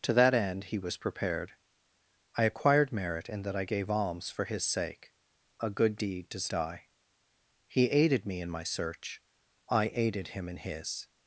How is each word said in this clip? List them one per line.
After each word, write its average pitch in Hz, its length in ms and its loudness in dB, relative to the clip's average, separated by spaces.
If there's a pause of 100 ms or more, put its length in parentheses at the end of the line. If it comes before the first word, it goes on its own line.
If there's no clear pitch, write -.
"To 120 100 0
that 127 200 8
end 95 320 0
he 107 140 -4
was 90 180 -6
prepared. 87 560 -4 (840)
I 120 60 4
acquired 143 480 4
merit 87 380 -4
in 107 120 -6
that 98 140 -4
I 98 100 -2
gave 98 240 -2
alms 101 400 -2
for - 160 -4
his 104 180 -4
sake. - 500 -4 (460)
A 110 100 -2
good 107 260 2
deed 95 340 -4
does - 200 -8
die. 85 400 -4 (800)
He 127 240 2
aided 143 360 4
me 92 140 -4
in 87 100 -4
my 82 140 -4
Search. - 580 -6 (460)
I 110 260 4
aided 107 340 0
him 90 200 -6
in 87 100 -8
his. 80 500 -8 (180)